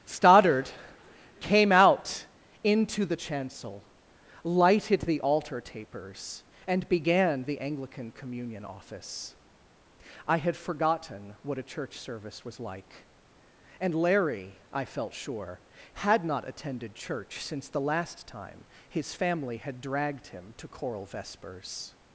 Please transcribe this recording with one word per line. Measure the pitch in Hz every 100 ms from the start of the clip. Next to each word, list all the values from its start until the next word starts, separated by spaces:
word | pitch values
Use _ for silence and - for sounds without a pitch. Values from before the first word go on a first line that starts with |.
Stoddard | - - 185 196 190 131 139 - - - - - - -
came | - 208 208
out | 185 190 143 - - - - - -
into | 208 214 214 -
the | 180
chancel, | 165 - 143 131 - 113 98 - - _ - - -
lighted | 165 180 180 208 - 190
the | - 151
altar | 139 151 - 123
tapers | - 113 110 104 95 101 - - - - -
and | 185 180
began | 180 151 175 185 139
the | 127 143
Anglican | 139 147 131 - 117
communion | - 131 123 123 107
office. | 104 95 - 98 - - - - - _ _ _ _ _ - - -
I | 165
had | 170 160
forgotten | - 151 160 160 - 101 101 107
what | 139 131
a |
church | 127 - 131 -
service | - 113 104 - 123
was | 113
like; | 113 95 - - - _ _ _ - _ - -
and | 185 160
Larry, | 170 202 165 107 95 - -
I | 139 127
felt | - 107
sure, | - - 113 90 90 _ - -
had | - 202 214
not | 165 135 -
attended | - 151 123 113
church | 101 - 135 98 -
since | - 147 -
the | 147
last | 143 160 165 - -
time | 110 95 - - - -
his | 170 -
family | - 180 170 131 117
had | 147 127
dragged | 131 139 147 139 -
him | 92 92 -
to | 156
choral | - 131 110 98
vespers. | 110 - - 92 92 - - - - _